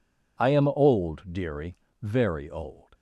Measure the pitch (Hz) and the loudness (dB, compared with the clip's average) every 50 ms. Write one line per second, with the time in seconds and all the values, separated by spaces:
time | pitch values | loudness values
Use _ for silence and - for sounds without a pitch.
0 | _ _ _ _ _ _ _ - 117 131 143 147 143 143 - 147 139 147 127 101 | _ _ _ _ _ _ _ 0 2 2 4 4 2 2 2 4 4 6 6 4
1 | 87 82 80 85 - 90 85 98 90 80 73 73 78 87 90 _ _ _ _ _ | 0 -4 -6 -8 -12 -10 -6 -6 -6 -6 -6 -8 -10 -10 -12 _ _ _ _ _
2 | - 107 107 131 120 101 82 73 71 - 76 80 80 71 - - _ _ - _ | -10 -4 0 0 0 0 -2 -4 -8 -10 -10 -10 -10 -10 -14 -18 _ _ -20 _